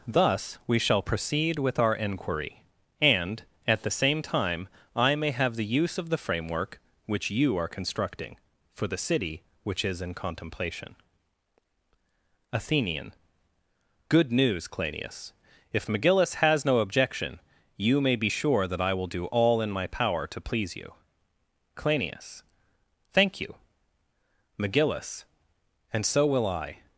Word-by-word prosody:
Thus - - +2
we 120 -1 +3
shall 105 -3 +3
proceed 155 - 0
with 135 -1 -1
our 110 -2 +4
enquiry, 100 -4 -5 0.4
and, 95 +5 +5 0.2
at 110 -2 +3
the 110 - -2
same 140 +7 +3
time, 90 - -2 0.3
I 125 +4 +5
may 150 0 0
have 130 -3 0
the 110 -2 -2
use 145 - 0
of 175 -3 -5
the 165 - +1
framework 85 - -4 0.3
which 105 -2 -2
you 120 +1 +2
are 85 -1 -1
constructing, 90 -1 -5 0.4
for - - -4
the - - -5
city 80 0 -2 0.2
which - - -2
is 95 -2 -3
in 90 -1 -7
contemplation. - - -7 1.6
ATHENIAN: 110 - -1 1.0
Good 160 -5 +5
news, 120 -9 +2
Cleinias; - - -6 0.4
if - - -1
Megillus 175 - +3
has 155 -2 +4
no 130 -4 +5
objection, 110 +4 0 0.4
you 120 +8 +3
may 130 -2 +4
be 110 -2 +1
sure 105 -3 +2
that 90 0 -4
I 95 +1 +2
will 95 0 -3
do 90 0 -5
all 115 +2 +3
in 110 -2 -2
my 95 -2 -3
power - - -1
to - - -10
please 105 -6 -3
you. - - -13 0.8
CLEINIAS: 150 -4 -2 0.7
Thank 190 0 +5
you. - - -7 1.0
MEGILLUS: 120 +9 0 0.7
And 110 -2 -1
so 145 0 +4
will 130 -7 +2
I. 90 -4 -5
115 Hz, 140 wpm, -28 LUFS, 95-145 Hz, 1.6 s, and